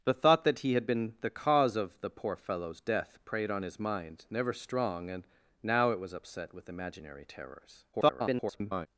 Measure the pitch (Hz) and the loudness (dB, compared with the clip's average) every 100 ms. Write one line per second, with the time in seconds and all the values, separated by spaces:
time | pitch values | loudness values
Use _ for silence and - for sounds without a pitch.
0 | - 127 156 160 156 131 135 123 113 117 | 0 4 6 8 6 2 2 2 2 0
1 | 110 110 113 - 147 147 131 104 95 - | -2 -4 -6 -2 4 4 4 2 -4 -6
2 | 98 - 107 92 - 90 85 82 - 107 | -10 -6 -6 -6 -4 -4 -4 -6 0 0
3 | - - - 110 107 101 92 - 107 101 | -2 -14 -6 -4 -2 -2 -4 -4 -4 -4
4 | 82 80 - 110 123 117 - 127 117 87 | -6 -14 -8 -4 -2 -4 -4 -2 0 -2
5 | 87 92 - _ _ _ 107 117 120 101 | -6 -8 -10 _ _ _ 0 4 4 2
6 | 92 87 - - 85 90 - 87 90 82 | -6 -10 -10 -10 -10 -12 -10 -8 -8 -8
7 | 76 69 73 - 67 67 - - _ - | -14 -14 -16 -14 -14 -14 -20 -20 _ 2
8 | 147 - 123 127 107 - 101 95 80 | 2 2 0 0 -2 -4 -4 -4 -4